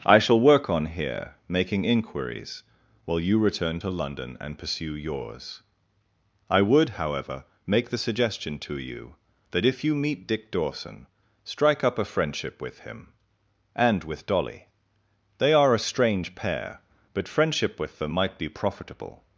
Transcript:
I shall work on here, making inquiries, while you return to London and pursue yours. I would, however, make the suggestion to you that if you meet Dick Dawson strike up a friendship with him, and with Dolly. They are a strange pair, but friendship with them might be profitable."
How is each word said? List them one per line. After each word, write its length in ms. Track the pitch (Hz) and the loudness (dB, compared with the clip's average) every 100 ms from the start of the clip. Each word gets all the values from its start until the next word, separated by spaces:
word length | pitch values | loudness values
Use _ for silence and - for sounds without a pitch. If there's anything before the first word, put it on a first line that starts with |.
I 120 | - 107 | 8 6
shall 220 | 107 113 | 8 6
work 280 | 131 139 - | 8 6 4
on 200 | 82 78 | -2 -2
here, 460 | 80 71 53 - _ - | -4 -6 -6 -10 _ -4
making 380 | 90 92 101 | -2 0 0
inquiries, 760 | 92 117 113 71 62 57 - - _ _ _ _ | 2 0 0 -6 -6 -8 -12 -16 _ _ _ _
while 140 | - 85 | -2 0
you 180 | 85 110 | 4 4
return 420 | 104 - 82 82 | 4 2 -2 -2
to 120 | 98 | -4
London 460 | 90 71 67 64 62 | -4 -4 -6 -10 -10
and 200 | 76 76 | -10 -10
pursue 360 | 82 - 80 | -8 -8 -6
yours. 680 | 76 76 69 57 57 - - _ _ _ _ _ _ _ _ _ | -6 -6 -6 -8 -12 -16 -18 _ _ _ _ _ _ _ _ _
I 120 | 92 | 4
would, 300 | 101 143 147 | 6 4 4
however, 520 | 95 78 71 67 67 - _ - | -2 -4 -4 -6 -10 -10 _ 0
make 220 | 107 120 | 0 0
the 80 | 117 | -4
suggestion 600 | - 110 117 - - 73 | -4 0 0 -2 -8 -10
to 200 | - 71 | -8 -8
you 360 | 62 60 58 - _ _ _ | -8 -12 -14 -20 _ _ _
that 140 | 90 | 2
if 180 | 113 131 | 2 2
you 140 | 151 147 | -2 0
meet 320 | 147 143 95 | -2 -4 -4
Dick 240 | 110 - | -4 -2
Dawson 540 | 92 76 - - 53 - _ _ _ | -2 -2 -4 -14 -16 -20 _ _ _
strike 400 | - - 147 147 | -16 2 2 4
up 160 | 127 117 | 0 0
a 60 | |
friendship 560 | 98 - 78 - 65 - | -2 0 -2 -4 -10 -8
with 200 | 62 - | -12 -10
him, 280 | 58 57 - _ _ _ _ _ _ | -16 -16 -18 _ _ _ _ _ _
and 300 | - 120 98 | 0 2 2
with 220 | 78 76 - | -4 -10 0
Dolly. 400 | 95 64 - _ _ _ _ _ _ _ _ | 0 0 -10 _ _ _ _ _ _ _ _
They 160 | 139 | 4
are 180 | 151 139 | 6 6
a 60 | 113 | 4
strange 560 | - - 120 98 85 | 0 2 2 2 -4
pair, 460 | - 104 71 95 - _ _ _ | -6 -4 -4 -6 -14 _ _ _
but 140 | - 90 | -6 -2
friendship 500 | - 160 147 104 - | 0 2 2 -2 -2
with 220 | 76 - | -8 -4
them 120 | 76 | -2
might 280 | 85 95 - | 0 -2 -2
be 100 | 78 | -10
profitable." 760 | - 101 - - - 50 50 _ | -4 -4 -4 -16 -12 -12 -14 _